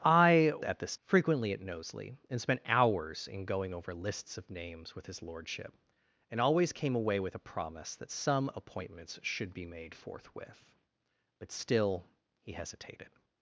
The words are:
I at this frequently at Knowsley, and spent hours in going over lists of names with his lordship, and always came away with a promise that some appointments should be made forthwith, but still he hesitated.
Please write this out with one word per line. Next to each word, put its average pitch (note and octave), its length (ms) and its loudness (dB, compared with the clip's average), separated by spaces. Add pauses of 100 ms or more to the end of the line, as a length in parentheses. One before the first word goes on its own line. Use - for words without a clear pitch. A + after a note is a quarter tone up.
I E3 580 8
at G#2 160 -2
this - 240 -6
frequently C#3 520 4
at - 80 -6
Knowsley, G2 560 -8 (120)
and B2 120 -2
spent B2+ 240 0
hours G#2 640 2
in G2 180 -8
going F#2+ 280 -2
over F2 200 -8
lists F#2 440 -6
of - 120 -12
names E2+ 460 -12
with - 100 -12
his F2 160 -12
lordship, E2 520 -10 (580)
and A2+ 100 0
always D#3 320 4
came C3+ 220 -2
away G#2+ 240 2
with F#2+ 160 -2
a - 40 -8
promise D#2+ 560 -8
that - 140 -14
some C#3 460 0
appointments E2+ 680 -12
should F#2+ 320 -6
be F2+ 120 -8
made E2 280 -12
forthwith, - 840 -14 (640)
but - 120 -14
still G2+ 540 2 (360)
he - 120 -12
hesitated. - 560 -12 (340)